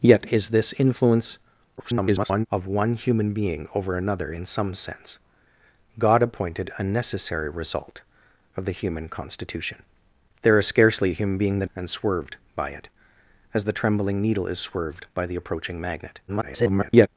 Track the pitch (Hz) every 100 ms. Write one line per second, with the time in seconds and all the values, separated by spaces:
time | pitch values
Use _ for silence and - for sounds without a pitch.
0 | 117 107 - 113 - 110 - - 131 120
1 | 123 113 - - _ _ _ - - 117
2 | 95 95 104 101 - 101 92 101 110 117
3 | - 113 104 104 101 76 78 101 95 90
4 | 98 95 76 85 90 - 101 92 - -
5 | - - _ _ _ _ _ _ _ 110
6 | 107 113 120 - 90 80 90 - 98 110
7 | 117 98 - 82 78 82 80 78 - -
8 | _ _ _ _ _ - 98 87 98 80
9 | 80 - 69 - - 85 - - _ _
10 | _ _ _ _ 113 107 - - 113 -
11 | 95 85 101 95 101 98 95 - 92 -
12 | 110 90 71 - _ - 71 73 - _
13 | _ _ _ _ _ 110 101 104 107 104
14 | 101 98 107 104 90 90 - 92 80 78
15 | - - 90 87 - 82 - 85 87 80
16 | 80 - - 101 - - 117 98 - 117
17 | 104